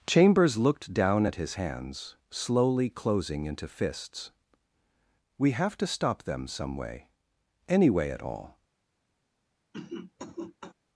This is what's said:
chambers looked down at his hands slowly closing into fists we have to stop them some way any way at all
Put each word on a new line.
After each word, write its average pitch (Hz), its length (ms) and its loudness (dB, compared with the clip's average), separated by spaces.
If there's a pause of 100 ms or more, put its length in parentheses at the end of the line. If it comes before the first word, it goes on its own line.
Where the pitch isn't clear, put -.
chambers 175 500 6
looked 120 360 0
down 104 320 4
at 104 120 2
his 80 220 -6
hands 67 600 -8 (140)
slowly 127 600 0
closing 80 560 -2
into 76 200 -6
fists - 640 -8 (1080)
we 139 140 2
have 180 260 -2
to - 100 -2
stop - 360 -4
them 65 240 -6
some 69 280 -8
way 60 340 -10 (580)
any 180 220 6
way 78 220 0
at 62 100 -8
all 57 360 -12 (2500)